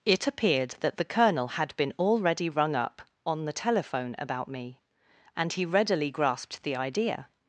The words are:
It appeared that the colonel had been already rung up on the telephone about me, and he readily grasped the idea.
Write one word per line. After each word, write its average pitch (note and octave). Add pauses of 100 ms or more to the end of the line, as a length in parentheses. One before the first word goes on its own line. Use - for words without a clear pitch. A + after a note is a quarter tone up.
It -
appeared C#3
that -
the E3+
colonel F3
had -
been C#3
already F3+
rung D3+
up A#2+ (240)
on D#3
the D3+
telephone C3+
about B2+
me, B2+ (540)
and E3
he F3+
readily E3+
grasped C3+
the C#3
idea. C3+ (200)